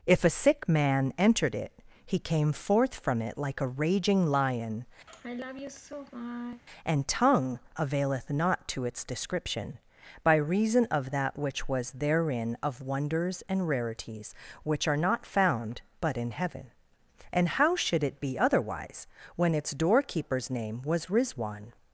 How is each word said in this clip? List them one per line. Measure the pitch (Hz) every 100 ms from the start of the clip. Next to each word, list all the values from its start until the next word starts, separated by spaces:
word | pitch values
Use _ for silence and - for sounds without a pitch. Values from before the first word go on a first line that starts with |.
| -
If | 175
a | 175
sick | - 269 302 -
man | 156 143 135 135 -
entered | 202 226 143
it, | 117 104 - - -
he | - 180
came | - 160 151
forth | 143 - 208 262
from | - - 117
it | 110 -
like | 143 -
a | 135
raging | 131 156 196 180 196
lion, | 165 139 135 123 113 110 120 - - - 240 240 254 262 277 262 - 285 269 247 240 240 240 240 - -
and | - 147 139
tongue | - 254 233 131 120 -
availeth | - 147 143 139 131 -
not | 147 175 170 -
to | -
its | 123 -
description, | - 123 - 180 - 113 98 - _ _ - -
by | 165
reason | 156 147 190 220 240 226
of | 151 131
that | 139 135 -
which | 143 - -
was | 131 120
therein | 127 147 165 160 120 117 117
of | 147 123
wonders | 131 135 147 160 175 185 -
and | - 170
rarities | 131 117 113 - 110 - - - -
which | 151 151 -
are | 147
not | 175 233
found | - 196 190 120 110 117 - _
but | 160 120
in | 120
Heaven: | 113 180 - 123 _ _ _ _ _ -
and | 180 175
how | - 330
should | 359 - 165
it | 143 -
be | 139 131
otherwise | 247 160 107 82 - - - - -
when | - 175
its | 156 -
doorkeeper's | 139 165 240 - 160 - 131 -
name | 123 110 117
was | 135 165 -
Rizwan? | 208 262 - 107 104 107 - _